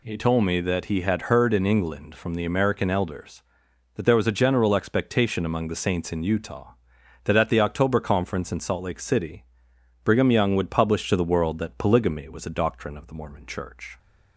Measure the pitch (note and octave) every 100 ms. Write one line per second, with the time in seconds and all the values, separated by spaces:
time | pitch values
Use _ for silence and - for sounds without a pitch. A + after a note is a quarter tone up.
0 | - G#2+ B2 B2 F#2+ F2+ F2 F2+ - G2
1 | F2+ F2+ - A#2+ A#2+ G#2 F#2+ G#2+ E2+ D2+
2 | D#2 - F2+ E2+ E2+ F2+ G2+ G2+ F#2+ F#2+
3 | F2 C#2 - - _ _ _ _ _ -
4 | A2 A#2 G#2 G2+ B2+ C3+ G#2+ G2+ - G2
5 | - - A#2 - E2+ E2 D#2+ E2 G#2 F2
6 | - D#2+ F2 G#2+ - C#2 C2+ _ _ _
7 | _ _ - G#2 A2 A2+ G#2 - C3+ B2
8 | - G2 F2+ F#2+ F2+ F2 - F2+ F#2 E2+
9 | - B2 D#2+ E2 _ _ _ _ _ _
10 | - A2+ C3 A2+ G2+ G2 F#2 - G#2+ G#2
11 | - F#2 E2+ F2 E2 D#2+ E2 - G#2 A#2+
12 | G#2+ D2+ C#2 - - D#2+ D#2+ - D2 D2
13 | - D#2+ D2 C#2+ D2 - C2+ - - -
14 | _ _ _